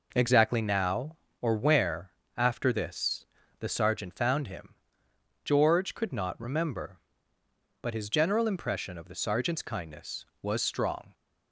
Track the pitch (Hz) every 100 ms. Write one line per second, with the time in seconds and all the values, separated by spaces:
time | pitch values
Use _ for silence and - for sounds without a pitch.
0 | _ 127 120 123 110 117 107 101 92 101
1 | 147 160 _ _ 117 110 131 147 92 82
2 | 92 _ _ - 123 - 131 113 82 -
3 | - - _ _ _ _ 110 - 110 110
4 | 92 - 123 143 117 87 - - _ _
5 | _ _ _ _ - 143 151 170 190 -
6 | 214 117 92 - 117 147 165 101 76 90
7 | _ _ _ _ _ _ _ _ 120 110
8 | 104 147 170 214 226 190 - 98 - 87
9 | 82 - - 110 127 165 - 104 82 76
10 | - - - _ - 110 - - 101 -
11 | - _ _ _ _